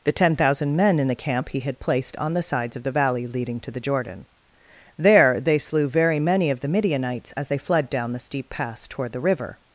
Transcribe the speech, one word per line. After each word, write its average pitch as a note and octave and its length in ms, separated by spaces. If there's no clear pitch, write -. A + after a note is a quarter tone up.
The - 80
ten E3 240
thousand C#3+ 400
men F3+ 240
in C3+ 80
the B2+ 80
camp C3 340
he C#3 100
had C3 200
placed C3 380
on D#3 160
the F3 80
sides A#2+ 340
of A#2+ 80
the C3 80
valley B2+ 360
leading A#2+ 340
to - 100
the B2+ 80
Jordan. A#2 460
There D#3 420
they D3+ 180
slew D3 300
very D#3+ 320
many E3+ 300
of C3 100
the - 80
Midianites C#3+ 680
as C#3+ 140
they C#3+ 120
fled D#3 320
down A#2+ 220
the A#2+ 80
steep - 300
pass A#2 360
toward B2 260
the B2+ 80
river. C3+ 380